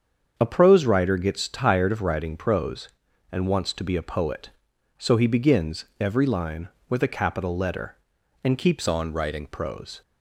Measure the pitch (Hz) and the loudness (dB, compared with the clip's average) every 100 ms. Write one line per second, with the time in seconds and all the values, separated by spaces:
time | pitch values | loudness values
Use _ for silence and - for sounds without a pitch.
0 | _ _ _ _ 120 - 180 196 131 95 | _ _ _ _ -2 6 8 8 6 2
1 | 90 95 95 - - - 123 95 92 107 | 2 2 0 -2 -10 -2 2 4 2 0
2 | 92 78 80 80 - 98 69 - - _ | -2 -2 -4 -4 0 0 0 -8 -16 _
3 | _ _ _ 92 92 95 87 - 92 87 | _ _ _ -4 0 -2 -2 -6 -4 -4
4 | - - 78 - - _ _ _ _ _ | -2 -4 -4 -6 -12 _ _ _ _ _
5 | - 113 117 120 139 120 80 - - _ | 2 4 4 2 4 2 0 -8 -14 _
6 | 101 113 139 95 80 80 85 _ _ 127 | -2 0 0 0 -4 -6 -12 _ _ -2
7 | 139 - 92 - 90 87 92 85 - _ | -2 -2 -2 -2 -4 -2 -4 -4 -10 _
8 | _ _ _ _ - 131 180 156 - 82 | _ _ _ _ -2 2 0 0 -2 -2
9 | 82 80 76 76 76 - 76 50 - - | -2 -4 -4 -6 -10 -8 -8 -8 -14 -20
10 | _ _ | _ _